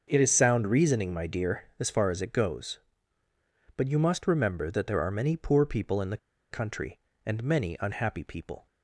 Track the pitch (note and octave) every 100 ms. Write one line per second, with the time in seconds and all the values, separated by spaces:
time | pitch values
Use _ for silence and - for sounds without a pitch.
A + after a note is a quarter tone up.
0 | - C#3+ C3 - B2 A#2+ G2+ B2 E3 A#2+
1 | F#2 F2 E2 F2+ F2+ G2+ - _ - -
2 | G2 F2+ F#2+ - G2+ B1 - - _ _
3 | _ _ _ _ _ _ _ - C3+ D3
4 | E3 F3 - D#3+ G#2+ F2 D#2+ G#2 F#2+ G2
5 | E2+ G2+ C#3 E3 - C#3+ D3 A2+ F#2 G2
6 | F#2+ G#2+ _ _ _ - A2 - - -
7 | _ _ - A2 B2+ D#3+ F2+ E2 G2+ -
8 | A2 F2 - D#2+ - - _ _